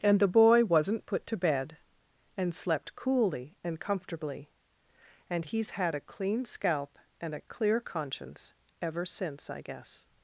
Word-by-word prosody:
And 205 -1 +6
the 200 - +6
boy 225 +4 +9
wasn't 180 +4 +3
put - - -2
to 225 - -2
bed 160 -3 0 0.6
and 180 -3 -1
slept 160 -2 -1
coolly 200 - 0
and 165 -2 -4
comfortably, 165 -8 -4 0.8
and 170 -2 -2
he's 225 +6 -2
had 175 -4 0
a 145 - -2
clean 215 - -3
scalp 155 -10 -1 0.2
and 160 -3 -5
a - - -8
clear 220 0 +1
conscience 135 - -7 0.3
ever 170 +1 -2
since, 175 -5 -4
I - - -7
guess. - - -9
175 Hz, 150 wpm, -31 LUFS, 155-210 Hz, 0.8 s, boy